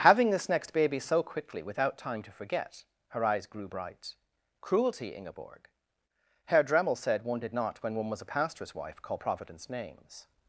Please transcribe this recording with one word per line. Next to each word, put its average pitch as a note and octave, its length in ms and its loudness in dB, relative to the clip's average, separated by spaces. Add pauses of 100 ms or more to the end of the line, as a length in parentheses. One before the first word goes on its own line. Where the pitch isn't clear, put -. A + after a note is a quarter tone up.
"Having G#3+ 300 8
this F#3 180 -2
next E3+ 240 0
baby D3 260 2
so D#3+ 220 2
quickly D3+ 400 -8
without G#2 340 -2
time A2+ 280 -8
to G#2 80 -16
forget." - 540 -4 (240)
Her A2+ 140 0
eyes G#2+ 220 4
grew G#2 220 -10
bright. F#2 500 -10 (460)
"Cruelty, G#3 480 0
Ingeborg?" E2 600 -14 (760)
Herr D#3+ 180 6
Dremmel D3+ 320 2
said A2 300 0
one A#2+ 160 -4
did A2+ 120 -6
not, A#2 300 -4
when A2 140 -4
one A2 160 -2
was G#2 100 -6
a - 60 -12
pastor's - 480 -6
wife, D#2 260 -10
call - 160 -6
Providence F2+ 560 -8
names. - 560 -12 (220)